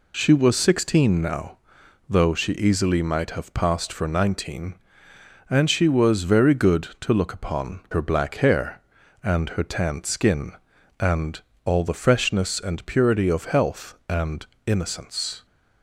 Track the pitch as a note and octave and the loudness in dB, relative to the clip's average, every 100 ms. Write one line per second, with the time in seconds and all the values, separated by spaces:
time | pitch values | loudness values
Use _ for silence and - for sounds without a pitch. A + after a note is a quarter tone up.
0 | _ - - D3+ B2+ - - F3+ - E3 | _ -4 2 6 4 4 0 0 2 2
1 | B2+ F2 D#2+ D#2 - - _ _ - _ | 4 2 0 -6 -10 -18 _ _ -20 _
2 | - F#2+ E2+ D#2+ - - G#2 F#2+ F#2+ F2 | -2 2 2 2 -4 0 2 2 2 0
3 | E2 D#2+ E2 - - - F2 E2 - - | 0 -2 -4 -8 -8 -2 0 0 -4 -6
4 | D#2+ E2 G2+ F#2+ - - F2 - _ _ | -4 0 0 -2 -8 -10 -12 -12 _ _
5 | - - - - _ C3 D3+ - E3+ B2+ | -20 -20 -20 -20 _ 2 2 2 2 4
6 | A#2 G#2+ F2 G#2+ C3+ C3+ G2 E2+ - - | 4 2 4 4 6 4 4 2 -2 -10
7 | - A2 E2+ - - D2+ C2 F#2 _ E2+ | 0 0 0 -6 -6 -6 -6 -12 _ -4
8 | D2+ D#2 C#2+ - C3+ E2 C2 - _ _ | 0 -2 -2 0 2 2 -2 -12 _ _
9 | _ _ - E2+ D#2+ - E2+ - E2+ D2 | _ _ -2 -2 -2 -6 -6 -4 -4 -4
10 | - - A2 D2+ - - _ _ _ _ | -8 0 0 0 -6 -14 _ _ _ _
11 | F#2 E2 D#2 - _ _ - F2 F2 E2 | -2 0 -2 -8 _ _ -2 -2 -2 -2
12 | - B2 - G2+ F2+ - G2 G2+ - C3 | 0 2 0 -2 -2 -6 -6 -8 -4 0
13 | A#2+ G#2 F#2 E2 - D3 F2 - - - | 2 2 2 0 0 -2 -2 -6 -18 -18
14 | - E2+ D#2+ D#2 - _ - G#2 E2 - | -6 -4 -4 -6 -12 _ -4 -2 -4 -10
15 | D2 - - - _ _ _ _ | -12 -10 -10 -12 _ _ _ _